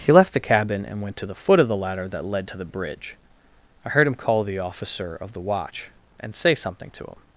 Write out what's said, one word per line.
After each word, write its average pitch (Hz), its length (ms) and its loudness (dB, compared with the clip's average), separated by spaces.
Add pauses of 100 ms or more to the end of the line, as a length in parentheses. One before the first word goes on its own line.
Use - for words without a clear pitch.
He - 80 4
left 185 220 8
the 135 60 0
cabin, 107 500 0
and 104 100 -8
went 101 180 -6
to 101 100 -8
the 98 80 -10
foot 190 240 4
of 135 80 4
the 110 80 0
ladder 95 320 -4
that 85 180 -8
led 95 240 -4
to 92 100 -14
the 92 80 -8
bridge. 82 500 -10 (680)
I - 40 -10
heard 147 180 6
him 139 80 0
call 110 300 0
the 98 160 -4
officer 90 600 -8
of 95 120 -12
the 92 80 -10
watch, 95 500 -6 (300)
and 110 160 -12
say 170 180 2
something - 400 -8
to - 100 -12
him. - 140 -16 (180)